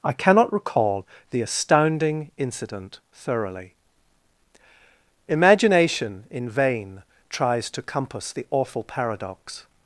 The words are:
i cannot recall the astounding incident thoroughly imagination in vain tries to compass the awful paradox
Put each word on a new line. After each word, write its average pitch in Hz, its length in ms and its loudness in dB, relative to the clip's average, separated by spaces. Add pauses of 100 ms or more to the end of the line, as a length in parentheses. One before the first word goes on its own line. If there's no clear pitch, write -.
i 147 100 0
cannot 202 380 4
recall 104 540 0 (260)
the 123 100 -2
astounding 156 960 0
incident 110 640 -8 (160)
thoroughly 92 580 -6 (1500)
imagination 170 1040 4
in 123 180 -6
vain 110 520 -2 (280)
tries 120 420 -2
to - 100 -8
compass - 500 -8
the - 200 -8
awful 131 320 -2
paradox 107 800 -8 (220)